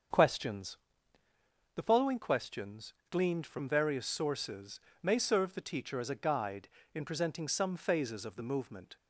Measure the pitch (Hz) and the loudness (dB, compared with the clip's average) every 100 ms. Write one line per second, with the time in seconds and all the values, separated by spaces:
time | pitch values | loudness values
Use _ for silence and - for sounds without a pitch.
0 | _ - 151 - 127 101 92 - _ _ | _ 6 6 6 -4 -6 -10 -16 _ _
1 | _ _ _ _ _ _ _ - - 240 | _ _ _ _ _ _ _ -6 4 6
2 | 269 254 - 131 - - 101 107 - _ | 6 -2 0 0 0 -10 -10 -12 -16 _
3 | _ 175 180 170 156 - 135 147 151 135 | _ 0 2 0 -4 -8 0 2 2 0
4 | - - 151 135 - 98 98 - _ _ | -4 -2 -2 -2 -6 -8 -12 -16 _ _
5 | 175 240 - 208 185 - - 147 - 127 | 0 2 4 2 2 -4 -6 -6 -4 -4
6 | 120 127 160 139 104 98 - - _ 160 | -4 -2 0 0 -2 -6 -12 -20 _ -10
7 | 143 156 170 156 151 - 190 180 - 170 | -6 -2 -2 -2 -6 -2 -2 -2 0 2
8 | 127 107 104 - 117 139 120 98 87 - | 0 -4 -8 -8 -4 -4 -4 -14 -16 -20